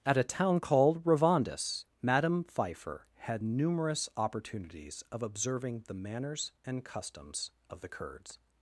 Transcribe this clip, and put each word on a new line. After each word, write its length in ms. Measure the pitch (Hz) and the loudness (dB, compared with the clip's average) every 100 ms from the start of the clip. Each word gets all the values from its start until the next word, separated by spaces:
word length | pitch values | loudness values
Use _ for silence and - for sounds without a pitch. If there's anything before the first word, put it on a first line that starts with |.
At 140 | - 135 | 6 4
a 60 | |
town 360 | 123 - 190 175 | 4 2 4 4
called 440 | - 139 139 165 | 4 6 6 6
Ravandus, 800 | 165 156 160 160 98 71 - - - _ | 4 6 6 6 2 -4 -6 -6 -12 _
Madame 420 | 120 131 165 175 | 2 4 4 0
Pfeiffer 600 | 170 - 95 82 80 76 - _ - | -2 -2 -2 -4 -10 -10 -14 _ -6
had 140 | 113 | -4
numerous 680 | 110 123 160 170 160 147 - - | -2 0 0 0 -2 -4 -6 -2
opportunities 880 | 110 110 - 110 85 80 76 - - | -2 -2 -6 -10 -8 -12 -14 -16 -12
of 100 | 120 | -8
observing 640 | 117 104 123 127 127 117 - | -6 -4 -4 -2 -4 -8 -8
the 60 | |
manners 600 | 95 98 113 143 151 - _ | -10 -6 -6 -6 -8 -10 _
and 200 | - 127 | -8 -8
customs 680 | 127 - - - 73 71 - _ _ | -6 -10 -10 -14 -12 -10 -10 _ _
of 120 | 90 | -14
the 80 | 92 | -12
Kurds. 500 | - 71 67 - - _ _ | -10 -10 -12 -18 -20 _ _